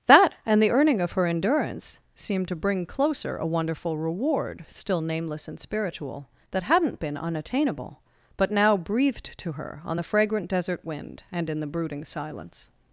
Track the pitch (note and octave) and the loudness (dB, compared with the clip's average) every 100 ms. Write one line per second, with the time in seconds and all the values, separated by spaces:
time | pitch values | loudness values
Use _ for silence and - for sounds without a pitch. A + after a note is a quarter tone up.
0 | - D4 F#4+ - - G#3+ G#3+ C4 D#4 A3 | 10 8 8 0 2 4 6 6 4 4
1 | F3 - G3+ E3+ F#3 D4 D3+ - - - | 0 2 2 2 2 0 0 -4 -10 -14
2 | _ - - F#3+ F#3 E3 G3 F#3+ E3+ - | _ -10 -4 -2 -2 -2 0 -2 -4 0
3 | D4 C#4+ C#3 - E3 E3 D#3+ D#3+ E3+ D#3 | 0 0 -4 -4 -2 0 -2 -2 -4 -2
4 | D#3+ F3 C#4 C4 A#2 E2+ E3 - - F3 | -2 -2 0 0 -2 -8 -14 -10 -2 -2
5 | D#3+ D#3+ E3 D3+ - D#3+ - G#3+ G3+ - | 0 -4 -4 -8 -10 -12 -6 -4 -4 -6
6 | C#3 C3+ C#3 _ _ F#3 F3+ F4 E4 - | -8 -8 -12 _ _ -6 2 2 2 -2
7 | D3+ D3 E3 D#3+ - C4 D4 C#3+ - - | -6 -4 -4 -4 -2 0 0 -2 -10 -14
8 | _ _ _ - F#3+ G#3 G#3 G3+ E3 A3+ | _ _ _ 0 2 4 4 4 0 2
9 | C#4 - - - E3+ C3+ - C#3+ D#3+ E3 | 2 0 -12 -10 -8 -8 -10 -10 -4 -4
10 | E3+ G#3+ G#3+ G#3+ F3+ F#3 F3 F3 E3 D3 | 0 2 2 0 -2 -2 -2 -6 -6 -8
11 | - - _ F3 D#3 D#3 D3+ E3 D#3+ C#3+ | -10 -14 _ -4 -2 -2 -4 -4 -4 -6
12 | - D#3+ D3+ B2+ E2+ - - _ _ | -8 -8 -8 -10 -14 -16 -20 _ _